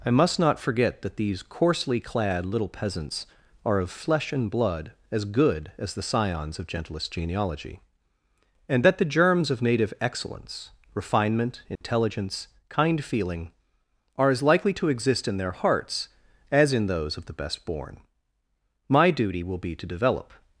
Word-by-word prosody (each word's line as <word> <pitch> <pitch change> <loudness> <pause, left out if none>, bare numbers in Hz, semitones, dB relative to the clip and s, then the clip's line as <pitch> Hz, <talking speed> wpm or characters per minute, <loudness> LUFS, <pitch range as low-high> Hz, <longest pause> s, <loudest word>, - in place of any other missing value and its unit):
I - - -1
must 165 +10 +5
not 150 -4 +4
forget 125 -3 0
that 100 0 -7
these 100 -3 -2
coarsely 170 -4 +1
clad 100 -7 -2
little 105 0 -2
peasants 90 -7 -6 0.4
are 100 - +2
of 90 -1 -4
flesh 155 -2 -1
and 125 -7 -1
blood 100 -9 -2 0.2
as 110 -2 -1
good 100 - +2
as - - -6
the - - -7
scions 85 -8 -2
of 95 - -8
gentlest 80 -2 -7
genealogy; 85 -2 -4 0.9
and 125 -1 +2
that 185 - +8
the - - +3
germs 170 0 +4
of 130 - -2
native 120 -3 +2
excellence, - - -6 0.2
refinement, 115 +3 0
intelligence, 110 -4 -2 0.2
kind 155 0 +2
feeling, 90 -9 -4 0.7
are 135 +1 +5
as 130 - 0
likely 170 +7 +5
to 175 -2 -1
exist 130 -2 +1
in 100 - -1
their 95 -1 -3
hearts 90 - 0 0.4
as 145 0 +6
in 110 -5 +2
those 80 -5 -2
of - - -13
the - - -14
best - - -5
born. - - -8 0.9
My 150 +6 +8
duty 100 - -2
will 90 0 -6
be 85 -2 -6
to 90 - -11
develop 90 -1 -1
110 Hz, 160 wpm, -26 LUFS, 90-140 Hz, 0.9 s, that